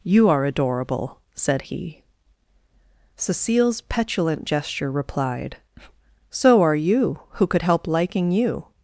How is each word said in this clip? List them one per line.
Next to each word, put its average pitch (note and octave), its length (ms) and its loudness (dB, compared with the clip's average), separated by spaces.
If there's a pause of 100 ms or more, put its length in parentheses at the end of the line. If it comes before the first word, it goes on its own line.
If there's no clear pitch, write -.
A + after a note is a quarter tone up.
"You G#3 260 4
are C#3 160 2
adorable," B2+ 720 -2 (160)
said C3+ 280 -2
he. - 380 -10 (1160)
Cecile's A#3 640 0
petulant E3+ 640 -2
gesture C#3+ 440 -4
replied, C3+ 680 -4 (720)
"So A#3+ 320 6
are D#3 140 4
you F3+ 440 0 (120)
who - 140 2
could E3+ 180 -2
help E3+ 220 0
liking F3 460 0
you?" F#3 360 -2 (160)